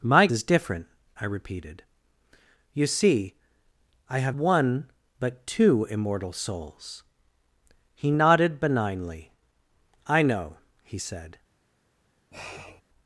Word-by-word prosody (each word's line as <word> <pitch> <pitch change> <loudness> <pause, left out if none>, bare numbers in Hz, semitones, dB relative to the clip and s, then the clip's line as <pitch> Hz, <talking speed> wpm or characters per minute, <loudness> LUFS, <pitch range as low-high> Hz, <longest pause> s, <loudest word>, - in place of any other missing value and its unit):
"My 175 +12 +7
is 110 -2 -1
different," 100 - 0 0.3
I - - -8
repeated. 95 -6 -10 0.9
"You 145 0 +1
see, 140 - +2 0.8
I 130 - -2
have 135 0 -2
one 145 -5 +1 0.3
but 125 0 -6
two 165 - +4
immortal 100 -3 -5
souls." 85 -5 -9 0.9
He 145 0 -1
nodded 160 +1 +5
benignly. 95 - -3 0.7
"I 155 +2 +4
know," 90 - -1 0.3
he - - -12
said. 80 0 -11
125 Hz, 95 wpm, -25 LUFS, 95-145 Hz, 0.9 s, My